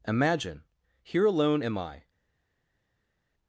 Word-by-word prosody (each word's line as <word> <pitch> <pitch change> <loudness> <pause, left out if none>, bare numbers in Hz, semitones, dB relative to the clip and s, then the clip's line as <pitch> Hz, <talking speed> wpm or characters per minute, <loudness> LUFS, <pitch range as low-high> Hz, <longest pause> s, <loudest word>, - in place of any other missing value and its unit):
Imagine! 115 - 0 0.4
Here 185 +5 +1
alone 150 -6 +3
am 115 -7 -3
I 90 - -10
145 Hz, 85 wpm, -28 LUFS, 105-160 Hz, 0.4 s, alone